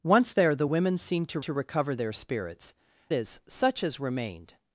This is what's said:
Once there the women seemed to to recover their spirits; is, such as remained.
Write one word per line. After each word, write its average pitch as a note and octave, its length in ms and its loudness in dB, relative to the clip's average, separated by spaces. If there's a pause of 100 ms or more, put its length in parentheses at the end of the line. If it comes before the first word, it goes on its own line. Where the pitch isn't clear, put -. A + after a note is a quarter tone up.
Once A3 300 4
there E3 220 6
the C#3+ 100 2
women E3+ 340 2
seemed E3+ 320 -2
to D#3 140 -4
to D3+ 120 -6
recover C#3 420 -2
their A#2 160 -2
spirits; G2+ 640 -8 (380)
is, A#2+ 340 -4
such - 380 0
as D3 160 -4
remained. A#2 560 -6 (200)